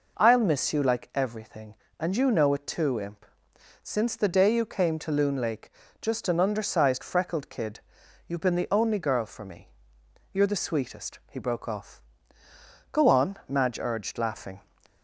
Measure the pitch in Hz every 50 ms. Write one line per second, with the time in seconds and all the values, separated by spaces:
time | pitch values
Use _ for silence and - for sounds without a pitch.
0 | _ _ _ - 202 226 247 247 226 180 151 131 - - - 147 139 131 123 120
1 | - _ - 139 135 120 117 113 110 - - 110 110 107 104 _ _ _ _ _
2 | 165 175 190 226 269 269 226 170 147 143 143 139 _ - - - 160 143 127 110
3 | 101 101 104 _ - _ _ _ _ _ _ _ - - - _ _ - - 208
4 | 220 233 - - 214 185 170 190 190 208 233 233 226 - - - 185 165 160 156
5 | - - 147 143 147 143 139 135 120 113 113 - - - _ - - - _ _
6 | - 220 226 - - - 170 165 185 202 208 214 208 - - 175 147 135 127 -
7 | - - - 180 180 - - 151 - _ - - 113 107 110 - _ _ _ _
8 | - - - - _ - 170 165 - 190 175 175 180 - 208 214 233 226 220 196
9 | - 143 131 123 113 - - - 107 95 85 90 - - _ _ _ _ _ _
10 | _ _ _ _ _ _ _ 190 202 190 208 - - - 170 147 127 - - -
11 | - - - - _ _ - 131 - 127 120 113 - - 107 101 - - - -
12 | _ _ _ _ _ _ _ _ _ - - - - - - - _ _ - 302
13 | 311 220 143 127 139 190 196 - - - 139 143 131 127 117 - 87 120 117 110
14 | 98 - - - 117 113 107 - - 98 95 95 _ _ _ _ _ - _ _